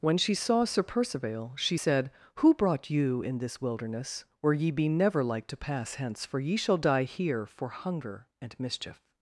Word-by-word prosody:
When 160 +2 +4
she 205 +3 +4
saw 235 +5 +3
Sir 210 -2 +2
Percivale, 130 - -3
she 170 +4 +1
said, 140 -5 +2 0.2
"Who 320 +2 +8
brought 165 - 0
you 135 -4 +1
in 125 -1 -4
this 125 -1 -6
wilderness 115 0 -5 0.2
where 150 0 +4
ye 160 +2 +1
be 155 0 +1
never 160 -2 +3
like 115 -2 -3
to 140 - -9
pass 135 -6 -5
hence? 125 -6 -6
for 135 - -4
ye 160 +10 -1
shall 210 -4 +3
die 140 -5 +3
here 130 - -3
for 130 +1 -8
hunger 125 - -7
and 120 -4 -13
mischief." 125 -4 -6
140 Hz, 195 wpm, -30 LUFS, 125-170 Hz, 0.2 s, Who